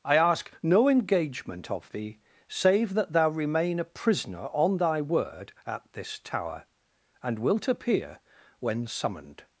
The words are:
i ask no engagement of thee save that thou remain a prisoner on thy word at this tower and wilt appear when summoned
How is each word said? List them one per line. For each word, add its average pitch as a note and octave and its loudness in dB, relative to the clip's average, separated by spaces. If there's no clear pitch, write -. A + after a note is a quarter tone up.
i C#3+ 4
ask E3 4
no G3 6
engagement E3+ 0
of F#2+ -6
thee G#2+ -8
save G3 2
that G3+ -2
thou D#3+ 4
remain D#3+ -2
a E3 -4
prisoner A2 -2
on F3+ 0
thy D#3+ 0
word G2+ -4
at - -8
this - -12
tower E2 -6
and A#2 -4
wilt D#3+ 0
appear C3 -2
when A#2 -2
summoned D#2 -8